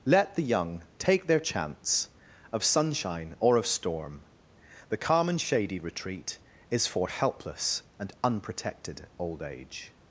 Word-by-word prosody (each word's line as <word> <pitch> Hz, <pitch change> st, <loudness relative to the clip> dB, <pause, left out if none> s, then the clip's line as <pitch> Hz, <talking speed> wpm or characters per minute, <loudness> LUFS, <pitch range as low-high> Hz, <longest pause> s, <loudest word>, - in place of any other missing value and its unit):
Let 195 Hz, +1 st, +6 dB
the 170 Hz, -, 0 dB
young 85 Hz, -, -1 dB
take 185 Hz, 0 st, +3 dB
their 160 Hz, -1 st, +6 dB
chance 75 Hz, -, 0 dB, 0.4 s
of -, -, -2 dB
sunshine 95 Hz, -, +2 dB
or 120 Hz, +2 st, +6 dB
of 115 Hz, -, +3 dB
storm: 75 Hz, -2 st, -3 dB, 0.6 s
the -, -, -1 dB
calm 165 Hz, +2 st, +3 dB
and 175 Hz, -1 st, 0 dB
shady 100 Hz, -10 st, 0 dB
retreat 90 Hz, +2 st, -7 dB, 0.3 s
is -, -, +4 dB
for -, -, -1 dB
helpless -, -, -1 dB, 0.2 s
and 100 Hz, -1 st, -7 dB
unprotected 120 Hz, -5 st, -3 dB
old 85 Hz, -3 st, -5 dB
age. 65 Hz, +1 st, -11 dB
100 Hz, 135 wpm, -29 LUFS, -, 0.6 s, Let